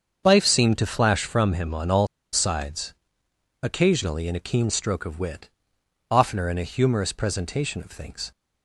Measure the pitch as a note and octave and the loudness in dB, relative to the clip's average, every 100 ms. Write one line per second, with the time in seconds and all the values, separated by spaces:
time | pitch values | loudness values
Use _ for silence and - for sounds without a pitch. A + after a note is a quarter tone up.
0 | _ _ F#3+ G3+ - - A#2 G#2+ G#2+ - | _ _ 6 6 6 4 4 4 0 2
1 | A2 G2 - A#2 G#2 E2+ E2 D#2+ E2+ F#2+ | 2 2 0 0 2 0 -2 -4 2 2
2 | G2+ _ _ - G2+ D#2 C#2+ D#2 - _ | 2 _ _ -2 -2 -2 -6 -10 -12 _
3 | _ _ _ _ _ _ A#2+ - F3+ D#3+ | _ _ _ _ _ _ -8 0 0 2
4 | F#2 D#2 E2+ F2 - B2 A#2 - - F2+ | -2 -4 -4 -6 -2 -2 0 -2 -4 -4
5 | - D#2+ F2 D2 - _ _ _ _ _ | -6 -6 -8 -8 -20 _ _ _ _ _
6 | _ A#2 B2 G#2+ F2 F2 F2 - C3 A2+ | _ 2 2 0 -2 -4 -6 0 0 0
7 | F#2 - G#2+ F#2+ F2 C#3 D3 - - - | -4 -4 -4 -4 -6 -6 -6 -8 -12 -16
8 | D2+ - - _ _ _ | -16 -14 -16 _ _ _